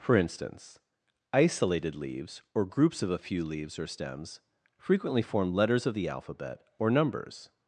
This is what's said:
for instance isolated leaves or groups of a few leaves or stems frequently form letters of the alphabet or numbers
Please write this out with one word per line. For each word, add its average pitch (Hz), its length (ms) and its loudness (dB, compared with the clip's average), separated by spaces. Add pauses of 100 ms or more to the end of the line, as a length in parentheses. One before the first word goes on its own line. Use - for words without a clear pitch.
for 127 140 4
instance - 640 -2 (520)
isolated 90 600 2
leaves 71 480 -10 (140)
or 107 100 2
groups 139 380 0
of 92 80 -2
a 87 80 0
few 87 260 -4
leaves 78 360 -8
or 80 60 -4
stems 73 520 -10 (380)
frequently 185 440 0
form 95 320 0
letters 110 340 2
of 113 80 -2
the 92 120 -2
alphabet 67 540 -8 (180)
or 110 100 2
numbers - 600 0 (200)